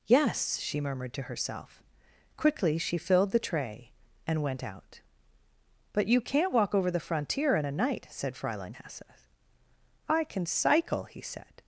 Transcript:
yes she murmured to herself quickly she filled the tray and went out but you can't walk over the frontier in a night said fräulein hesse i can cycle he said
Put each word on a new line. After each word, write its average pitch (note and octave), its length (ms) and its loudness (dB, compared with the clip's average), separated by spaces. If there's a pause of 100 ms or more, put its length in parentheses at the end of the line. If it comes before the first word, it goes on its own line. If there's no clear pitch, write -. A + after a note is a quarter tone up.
yes B3+ 520 4
she - 220 -4
murmured C3 320 -6
to C3+ 100 -6
herself - 600 -8 (540)
quickly F3 400 2
she - 200 -2
filled F#3+ 340 4
the A#3 80 4
tray A#2 520 -4 (340)
and D#3 160 0
went C3+ 220 -4
out - 380 -12 (920)
but G#3 140 2
you A#3+ 140 4
can't D#4 320 0
walk G#3+ 220 2
over F#3 180 2
the E3 80 -2
frontier G3 560 0
in D3 120 2
a C#3+ 60 -2
night F#3+ 400 -2
said B2+ 240 -6
fräulein G#2+ 400 -6
hesse - 300 -16 (1040)
i D#4+ 160 2
can F#3 220 -2
cycle - 580 2
he - 160 -12
said - 480 -14